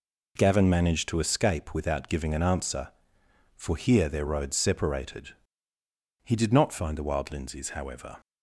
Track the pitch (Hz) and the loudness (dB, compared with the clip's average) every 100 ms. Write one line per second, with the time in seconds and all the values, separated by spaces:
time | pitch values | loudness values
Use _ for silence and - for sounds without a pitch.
0 | _ _ _ - 98 98 95 87 85 82 | _ _ _ 2 4 6 6 6 4 2
1 | - 85 76 - 110 78 - 80 80 73 | 0 -2 -2 0 0 0 -4 -4 -2 -4
2 | - 82 80 78 87 92 - 67 67 _ | -2 -2 0 0 2 0 -2 -8 -8 _
3 | _ _ _ _ _ _ - 80 - 120 | _ _ _ _ _ _ -6 -2 2 4
4 | 78 76 73 76 69 - - 87 80 67 | 2 -2 -2 -2 -2 -2 -2 0 -2 -2
5 | 67 - - - _ _ _ _ _ _ | -8 -14 -16 -20 _ _ _ _ _ _
6 | _ _ - 113 110 127 151 - 80 76 | _ _ -2 0 4 4 4 -2 -6 -4
7 | 73 71 67 73 65 69 67 - 67 64 | -2 -4 -4 -8 -10 -10 -10 -10 -10 -12
8 | - 67 _ _ | -16 -18 _ _